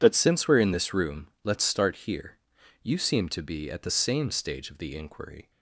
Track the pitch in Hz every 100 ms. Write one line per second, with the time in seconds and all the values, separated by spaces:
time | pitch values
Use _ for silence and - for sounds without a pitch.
0 | 120 - 165 165 - 135 104 85 - 98
1 | 80 73 76 _ 104 104 - - 98 -
2 | - 87 - _ _ _ - _ - 165
3 | - 131 87 - 76 78 76 80 - -
4 | - 139 139 - - 67 - 76 78 73
5 | 78 - - 71 - _